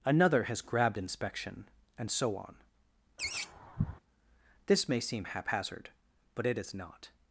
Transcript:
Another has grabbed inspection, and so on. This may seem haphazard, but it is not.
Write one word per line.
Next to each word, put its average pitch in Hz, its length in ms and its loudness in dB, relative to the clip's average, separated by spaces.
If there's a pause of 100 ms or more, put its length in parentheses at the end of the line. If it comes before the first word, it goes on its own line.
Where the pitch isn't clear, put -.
Another 147 420 6
has 113 160 -2
grabbed 117 380 2
inspection, 98 680 -6 (320)
and 113 120 -6
so 110 280 0
on. 98 180 -10 (2000)
This 190 200 4
may 120 140 2
seem 107 240 -4
haphazard, - 680 -4 (440)
but 120 120 0
it 123 100 2
is 101 160 -6
not. 87 380 -12 (200)